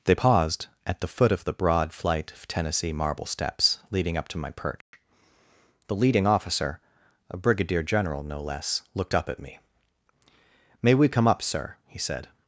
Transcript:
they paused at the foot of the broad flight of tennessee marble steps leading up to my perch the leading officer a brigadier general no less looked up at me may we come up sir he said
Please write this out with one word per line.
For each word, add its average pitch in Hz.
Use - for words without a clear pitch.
they 92
paused 87
at -
the -
foot 117
of 95
the 82
broad 82
flight 82
of -
tennessee 80
marble 76
steps -
leading 85
up 76
to -
my 71
perch -
the 104
leading 110
officer 92
a -
brigadier 92
general 80
no 73
less 73
looked 98
up 85
at 67
me -
may 120
we 139
come 113
up -
sir -
he -
said 65